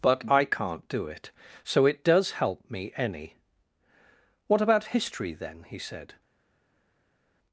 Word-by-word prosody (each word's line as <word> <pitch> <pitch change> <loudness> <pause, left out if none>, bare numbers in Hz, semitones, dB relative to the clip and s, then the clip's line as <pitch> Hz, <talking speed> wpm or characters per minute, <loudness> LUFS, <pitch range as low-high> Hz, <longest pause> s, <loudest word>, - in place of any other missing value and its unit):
"But 130 0 +2
I 140 0 +6
can't 85 -10 -4
do - - -4
it, 75 - -14 0.3
so 135 - +4
it 145 0 +2
does 180 +3 +5
help 95 -1 -4
me 95 +2 -8
any!" 95 - -5 1.1
"What 210 0 +4
about 215 -1 +4
history, 215 - -3
then?" 80 +1 -12
he - - -13
said. - - -11
135 Hz, 135 wpm, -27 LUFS, -, 1.1 s, I